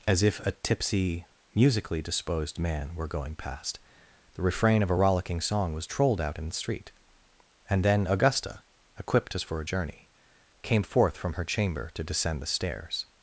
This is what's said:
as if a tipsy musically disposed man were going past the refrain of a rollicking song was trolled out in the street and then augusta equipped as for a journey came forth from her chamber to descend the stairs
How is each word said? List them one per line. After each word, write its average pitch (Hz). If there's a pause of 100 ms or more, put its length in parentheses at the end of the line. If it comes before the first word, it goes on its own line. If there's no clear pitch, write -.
as 95
if 104
a 98
tipsy 92 (260)
musically 107
disposed 78
man 80
were 80
going 76
past - (540)
the -
refrain 110
of 95
a 90
rollicking 90
song 95
was 78
trolled 127
out 76
in 78
the -
street - (760)
and 95
then 101
augusta 104 (340)
equipped -
as 92
for 80
a 80
journey 82 (520)
came 110
forth 101
from 85
her 87
chamber 78
to -
descend 80
the 69
stairs - (160)